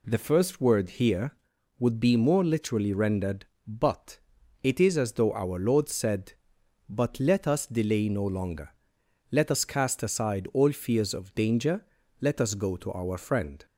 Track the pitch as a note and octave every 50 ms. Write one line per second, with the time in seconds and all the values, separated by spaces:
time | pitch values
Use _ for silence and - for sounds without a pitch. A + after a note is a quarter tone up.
0 | _ G#2+ A#2 - - - D3 F3 F3+ F3+ - - B2+ B2 A2+ G2+ F#2+ - - -
1 | B2 A#2 F#2+ F2 A2+ D3 _ _ _ _ _ _ _ _ _ _ A#2+ A#2+ A#2 A2+
2 | A2+ B2 A#2+ A#2 A2+ C#3+ F3 G3 F#3 D#3+ D#3+ D3+ - - A#2+ A2 G#2 G2+ G2 G2
3 | G#2+ G#2+ G#2+ G2+ F#2+ G2 G2 G2 - _ _ _ _ - G#2+ A#2 D#3 C#3 - -
4 | _ - - _ _ _ _ _ _ _ _ _ - C3+ C3 - F3+ G3 F3 D3+
5 | B2+ A2 - - A2+ G#2+ - - F#2+ F#2 F2+ F2+ F#2+ A#2 C3 D3 D3+ - - -
6 | - A2 G#2 G2 F#2+ - - _ _ _ _ _ _ _ _ _ _ - G2 A2
7 | A#2+ A2+ - - C3 D3+ F#3+ G3 - D3 D3 D3 - - A2+ A#2 G#2+ G#2 A2 G#2
8 | G#2+ G#2+ G2+ G2+ G2+ G2 F#2 F#2 F#2 F2+ E2+ D2+ C#2+ - _ _ _ _ _ _
9 | _ _ _ _ _ _ - C#3+ D3+ - C#3 - - - - C#3+ C3+ B2+ - -
10 | A2+ G2+ - - A#2 G#2+ G2+ G2 F#2 - - C3 C#3 D3 C#3 - - - A#2 A2
11 | G#2+ G2 - - F#2+ G2 _ - A2 A2 A2+ A#2 A#2 D3+ F3 G#3+ - _ _ _
12 | _ _ _ _ B2+ C#3+ D3 - B2+ G#2+ G#2 G2+ G2+ F#2+ F#2 E2+ - G2+ - F#2
13 | F#2 F2+ F#2 F2 - - C#3 A#2+ E2 D2 C#2+ - - _ _